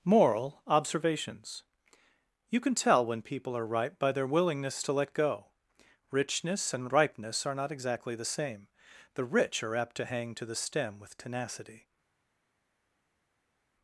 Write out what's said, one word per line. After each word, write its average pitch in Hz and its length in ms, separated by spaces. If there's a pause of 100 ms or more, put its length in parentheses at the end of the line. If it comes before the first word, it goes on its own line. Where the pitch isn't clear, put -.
Moral 147 600
Observations. 151 960 (880)
You 233 100
can 262 140
tell 143 320
when 113 160
people 127 340
are 113 120
ripe 113 320
by 135 120
their 135 140
willingness 143 560
to 147 120
let 139 200
go. 143 360 (600)
Richness 165 640
and 123 180
ripeness 127 540
are 143 80
not 139 180
exactly 123 440
the 113 100
same. 113 420 (460)
The 131 120
rich 170 360
are 110 140
apt 117 220
to 123 80
hang 117 300
to - 100
the 113 100
stem 107 440
with - 200
tenacity. 113 720 (1900)